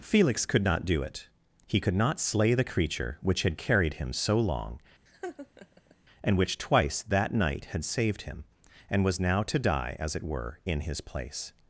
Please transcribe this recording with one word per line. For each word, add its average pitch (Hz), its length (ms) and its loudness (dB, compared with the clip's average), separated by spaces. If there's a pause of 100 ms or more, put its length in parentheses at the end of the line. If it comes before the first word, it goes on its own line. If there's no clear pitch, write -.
Felix 175 460 2
could 107 160 2
not 92 200 2
do 80 200 0
it; - 260 -10 (380)
he 104 120 0
could 95 140 2
not 113 260 2
slay 110 360 2
the 127 80 2
creature - 580 -2
which 90 220 0
had 85 140 0
carried 92 360 2
him 64 180 -6
so 107 260 0
long, 60 440 -2 (1400)
and - 140 2
which 92 200 0
twice - 460 2
that 101 300 0
night 92 380 0
had - 140 -4
saved 113 380 -2
him, - 220 -12 (440)
and 98 160 4
was 92 140 2
now 92 240 4
to - 160 -2
die, 71 400 0
as 76 160 -4
it 85 80 -4
were, 65 420 -6
in 78 160 0
his 71 200 -4
place. - 520 -10 (160)